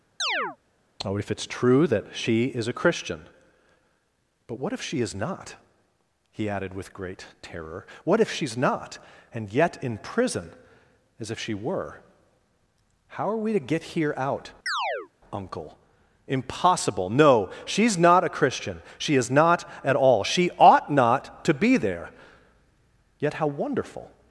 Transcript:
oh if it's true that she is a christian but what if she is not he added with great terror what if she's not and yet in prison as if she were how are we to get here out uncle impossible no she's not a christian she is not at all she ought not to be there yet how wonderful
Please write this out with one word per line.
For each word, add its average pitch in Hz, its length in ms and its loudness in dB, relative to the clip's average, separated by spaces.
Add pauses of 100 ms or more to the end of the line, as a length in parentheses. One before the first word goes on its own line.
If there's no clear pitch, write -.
(1040)
oh 101 120 -4
if 104 140 -6
it's - 140 -6
true 131 420 4
that 104 260 0
she 117 320 0
is 120 220 -6
a 123 60 -6
christian 85 540 -4 (1200)
but 120 120 -12
what 185 140 -6
if - 80 -10
she - 180 -6
is 101 160 -4
not 127 400 -10 (760)
he 104 200 -6
added 95 260 -6
with 92 180 -12
great 95 320 -12 (160)
terror 82 440 -14 (180)
what 202 160 2
if - 120 2
she's 123 240 -6
not - 420 -2 (360)
and 110 180 -8
yet 156 300 0
in 117 160 -6
prison - 540 -4 (680)
as 110 120 -10
if 113 80 -8
she 113 140 -8
were 101 480 -6 (1040)
how 156 220 -6
are 220 80 -4
we 220 160 -2
to 196 60 2
get 151 360 -4
here 151 220 0
out 131 340 -4 (800)
uncle 87 460 -12 (480)
impossible 131 840 -2
no 123 400 6 (140)
she's 214 320 0
not 175 280 6
a 156 100 -4
christian 104 480 -2 (160)
she - 160 -2
is 123 160 2
not 165 380 4 (160)
at 135 100 2
all 123 300 4
she 180 340 0
ought 196 320 8
not 131 540 2
to 165 100 4
be 220 220 4
there 90 340 -4 (1120)
yet 147 140 -2
how 156 120 -2
wonderful 143 680 -6 (180)